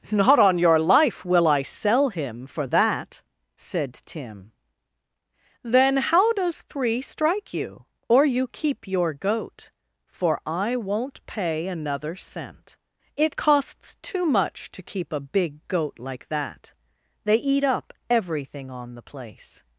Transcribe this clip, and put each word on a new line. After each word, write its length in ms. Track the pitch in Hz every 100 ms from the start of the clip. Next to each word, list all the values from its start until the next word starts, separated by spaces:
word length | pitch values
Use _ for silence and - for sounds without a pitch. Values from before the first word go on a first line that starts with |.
| -
"Not 300 | 214 196 277
on 180 | 202 180
your 220 | 170 160
life 440 | 160 247 302 -
will 240 | 180 180 165
I 140 | 143
sell 480 | 139 - 208 240 277
him 380 | 180 135 117 131
for 180 | -
that," 580 | 135 160 220 139 160 - _ _ _ _
said 340 | - 180 139 - -
Tim. 480 | 165 120 104 104 _ _ _ _ _ _ _ _ _ _ _
"Then 360 | 233 247 269 269
how 340 | - 339 453
does 300 | 415 359 -
three 400 | - 285 240 233
strike 500 | - - 311 403 -
you, 320 | 170 113 107 - _ _
or 160 | 247
you 240 | 294 247 254
keep 400 | - 302 - -
your 240 | 185 170
goat 580 | 143 196 220 151 - - _ _ _ _
for 320 | - 175 151 -
I 320 | 170 214 247
won't 460 | 196 208 269 - -
pay 420 | - 175 156 180
another 480 | 175 151 143 151 185
cent. 640 | - 170 123 - - - _ _ _ -
It 180 | 311 -
costs 600 | - 285 - - - -
too 280 | - 359
much 480 | 349 233 160 - -
to 100 | -
keep 300 | - 196 160
a 80 | 151
big 480 | 139 196 170 147 -
goat 300 | 180 151 -
like 320 | 127 131 -
that; 420 | 151 131 76 - _ _ _ _ _ 208
they 100 | 220
eat 300 | 277 277 277
up 260 | 196 - - _
everything 600 | 233 180 156 135 143 135
on 240 | 127 120
the 100 | 120
place." 600 | - 143 117 123 - - _